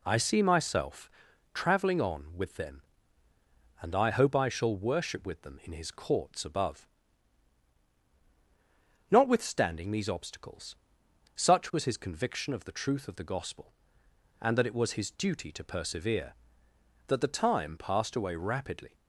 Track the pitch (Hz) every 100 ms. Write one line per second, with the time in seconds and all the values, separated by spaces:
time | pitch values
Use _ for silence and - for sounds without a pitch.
0 | - 117 - 214 196 175 - 90 69 -
1 | - - - _ _ - 170 190 190 180
2 | 101 78 73 87 92 - 78 67 _ _
3 | _ _ _ _ _ _ _ _ 82 95
4 | 110 110 139 135 131 - 117 98 107 156
5 | 160 - 98 80 - 69 - 80 80 -
6 | - 123 67 - 92 95 90 - _ _
7 | _ _ _ _ _ _ _ _ _ _
8 | _ _ _ _ _ _ _ _ _ _
9 | _ 220 269 240 - - 95 82 90 107
10 | 101 87 - - - - - - _ _
11 | _ _ _ - - 180 - 160 - 110
12 | 95 80 - - - 127 - - - 139
13 | 120 90 85 92 - - - _ _ _
14 | _ _ _ _ 113 117 120 117 117 -
15 | 101 - 196 170 76 - - 90 80 87
16 | 107 107 64 - _ _ _ _ _ _
17 | - 131 135 - 233 175 76 80 - 98
18 | 113 127 95 82 92 131 139 - - _